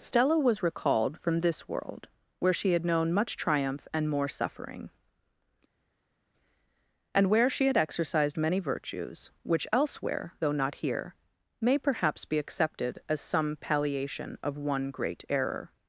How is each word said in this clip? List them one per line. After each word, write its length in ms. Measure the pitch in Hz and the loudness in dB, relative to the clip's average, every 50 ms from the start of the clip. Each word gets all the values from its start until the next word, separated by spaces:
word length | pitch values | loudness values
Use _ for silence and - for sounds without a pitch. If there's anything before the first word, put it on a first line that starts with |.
| - | -4
Stella 360 | - - 233 254 285 320 320 | 2 4 4 4 6 4 4
was 240 | 277 254 214 - - | 4 2 2 2 0
recalled 560 | 170 - - - 151 127 113 110 135 156 - | -2 -2 0 2 2 4 4 2 0 -2 -2
from 220 | - 165 165 165 | -2 0 0 2
this 280 | 165 170 165 - - - | 2 2 0 0 -8 -6
world, 380 | 82 62 - - - - - _ _ _ _ _ _ _ | -6 -6 -4 -6 -10 -12 -16 _ _ _ _ _ _ _
where 160 | - 185 175 | 0 0 0
she 160 | - - 190 | 2 2 2
had 120 | 175 170 165 | 2 2 2
known 300 | 175 170 165 165 165 170 | 2 2 2 2 2 2
much 240 | 196 240 - - | 0 0 -2 -4
triumph 500 | - - 180 151 143 139 135 135 143 - - - | -4 0 0 2 2 2 0 -2 -4 -8 -6 -2
and 160 | 156 151 151 | -2 0 0
more 180 | 147 143 139 | 0 0 -2
suffering; 640 | 139 - - - - - - - - - - - 170 _ _ _ _ _ _ _ _ _ _ _ _ _ _ _ _ _ _ _ _ _ _ _ _ _ _ _ _ _ _ _ _ _ _ _ _ _ _ _ _ _ _ _ _ | -2 -2 -4 -4 -4 -4 -8 -10 -10 -10 -10 -12 -12 _ _ _ _ _ _ _ _ _ _ _ _ _ _ _ _ _ _ _ _ _ _ _ _ _ _ _ _ _ _ _ _ _ _ _ _ _ _ _ _ _ _ _ _
and 160 | _ 196 196 | _ 2 4
where 220 | 185 208 220 240 262 | 4 4 4 4 2
she 160 | - - 269 | 2 2 2
had 100 | 269 254 | 4 4
exercised 640 | 214 156 - - - 165 - - 156 147 147 - | 2 2 0 0 -4 -2 0 2 2 2 2 0
many 220 | 160 156 160 180 196 | 0 0 2 0 0
virtues, 720 | 175 151 123 - - - - 87 82 62 - - - - _ _ | 0 -2 -4 -4 -4 -8 -6 -6 -6 -8 -10 -14 -18 -20 _ _
which 240 | _ 165 165 160 - - - | _ 0 0 0 0 0 2
elsewhere, 640 | 247 302 - - - - - - - - 175 - _ | 0 2 0 -2 -6 -4 -4 -2 -2 -6 -8 -6 _
though 120 | 160 147 | -2 0
not 240 | 147 143 135 139 - | 0 0 -2 -2 -4
here, 400 | - - 139 120 104 - 180 - _ _ _ _ _ _ _ _ _ | -4 -4 -2 -2 -2 -4 -8 -14 _ _ _ _ _ _ _ _ _
may 200 | 220 240 269 285 | 0 2 2 2
perhaps 440 | - 285 247 - 180 160 - - - | 0 -2 -2 2 0 -2 -2 -2 -6
be 140 | _ 156 | _ -2
accepted 640 | 151 147 - - - 143 - _ - 123 123 117 - _ - | -2 -2 -4 0 0 0 0 _ -2 -4 -4 -4 -6 _ -4
as 100 | 156 147 | -4 -4
some 360 | - - - 165 156 151 151 | -2 0 0 0 0 0 -4
palliation 840 | - - - 156 147 147 147 139 135 139 139 - - 127 - - - - | -6 -2 0 0 0 2 0 -2 -2 -4 -6 -6 -8 -8 -10 -10 -6 -6
of 160 | 147 139 147 | -6 -4 -2
one 320 | 143 147 139 135 135 139 | -2 -2 -2 -2 -2 -4
great 320 | 135 - 113 85 90 _ - | -4 -2 -4 -4 -4 _ -4
error. 440 | _ 143 139 131 - - - - - _ _ _ | _ -2 -2 0 -2 -4 -6 -8 -12 _ _ _